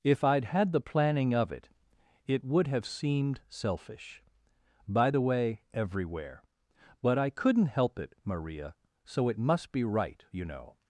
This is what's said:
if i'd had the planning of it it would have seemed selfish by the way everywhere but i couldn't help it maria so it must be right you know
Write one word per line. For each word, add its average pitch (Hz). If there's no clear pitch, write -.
if 143
i'd 139
had 185
the 156
planning 147
of 113
it 67
it 131
would 147
have 127
seemed 139
selfish -
by 117
the 143
way 123
everywhere 85
but 123
i 139
couldn't 233
help 127
it -
maria 80
so 123
it 110
must 151
be 127
right 104
you 90
know 71